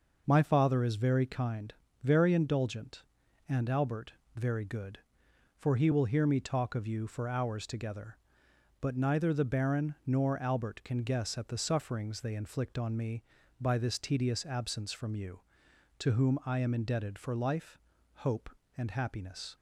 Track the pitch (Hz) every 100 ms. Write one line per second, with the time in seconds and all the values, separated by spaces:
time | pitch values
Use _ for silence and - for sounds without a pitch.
0 | _ _ - 147 151 143 135 127 120 107
1 | 127 131 131 - 120 110 107 - _ _
2 | 123 156 175 170 147 143 127 110 120 -
3 | _ _ _ _ - 135 117 135 135 110
4 | - - _ 113 123 113 101 113 98 101
5 | _ _ _ _ _ _ 151 127 156 147
6 | 123 147 151 135 - 131 123 123 107 110
7 | 110 - 120 123 123 107 - 113 110 104
8 | 107 - _ _ _ _ _ _ 135 127
9 | 135 151 165 151 131 131 135 143 151 147
10 | - 131 135 135 127 131 113 - - 123
11 | 117 127 110 - 113 117 - - - 117
12 | 107 107 117 107 104 - 123 - 117 113
13 | 113 113 _ _ _ _ 127 123 120 -
14 | - 139 123 117 160 127 110 - 104 -
15 | 113 107 95 92 _ _ _ _ _ _
16 | 139 117 131 139 131 127 123 120 110 120
17 | 104 95 - 120 123 160 - - _ _
18 | _ - 143 110 - - _ - 117 107
19 | 120 107 92 92 - -